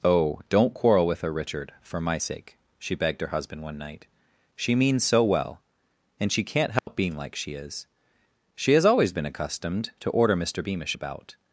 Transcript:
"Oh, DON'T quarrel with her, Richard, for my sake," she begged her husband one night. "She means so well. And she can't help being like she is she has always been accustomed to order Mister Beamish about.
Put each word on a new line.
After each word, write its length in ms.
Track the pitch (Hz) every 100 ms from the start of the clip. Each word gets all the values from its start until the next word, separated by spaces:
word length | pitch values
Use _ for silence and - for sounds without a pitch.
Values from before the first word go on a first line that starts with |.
"Oh, 360 | 90 87 78 76 -
DON'T 240 | 98 120
quarrel 320 | - 117 101
with 160 | 85 85
her, 100 | 82
Richard, 420 | 78 73 73 71 _
for 180 | - 87
my 160 | 82
sake," 420 | 80 - 80 - _ _ _
she 160 | -
begged 260 | 92 82 73
her 140 | 80
husband 280 | 78 76 78
one 140 | 78 73
night. 300 | 76 76 - _ _ _ _
"She 220 | - - 120
means 260 | 135 131
so 220 | - 117
well. 360 | 113 85 - - _ _ _ _ _ _
And 100 | 104
she 140 | -
can't 260 | 104 147 156
help 240 | 117 -
being 220 | - 92 73
like 180 | 69
she 200 | - -
is 320 | 71 71 - - _ _ _ _ _ _ -
she 160 | -
has 120 | 151
always 280 | 190 240 107
been 140 | 85 73
accustomed 640 | - 76 - 85 95 113 _
to 100 | -
order 240 | - 113
Mister 280 | 90 85 -
Beamish 360 | 98 92 76
about. 400 | - 71 69 - - _